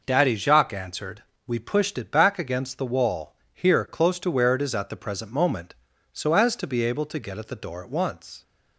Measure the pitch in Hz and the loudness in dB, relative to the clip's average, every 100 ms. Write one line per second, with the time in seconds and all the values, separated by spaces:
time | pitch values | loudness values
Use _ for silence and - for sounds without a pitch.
0 | - 131 139 107 139 151 - 101 92 - | 2 2 2 2 4 4 4 -4 -8 -10
1 | 95 90 _ _ - 117 - 202 196 - | -10 -12 _ _ -6 -6 0 0 0 -4
2 | 117 147 185 - 131 127 135 - 131 127 | -2 4 4 2 -4 -4 -4 -6 -2 2
3 | 120 87 76 _ _ _ 180 147 104 - | 2 0 -8 _ _ _ 2 2 0 2
4 | 170 180 185 135 123 127 143 107 98 104 | 2 2 -2 2 2 2 0 -2 -4 -8
5 | 110 98 104 127 175 98 82 - _ _ | -6 -6 -6 0 0 0 -6 -20 _ _
6 | _ - 151 170 240 - 151 123 117 127 | _ -4 2 2 2 0 -4 0 0 -2
7 | 147 143 107 98 110 107 90 87 92 143 | -4 -6 -8 -10 -8 -8 -8 -8 -6 -2
8 | 180 82 - - _ _ _ | -2 -6 -16 -20 _ _ _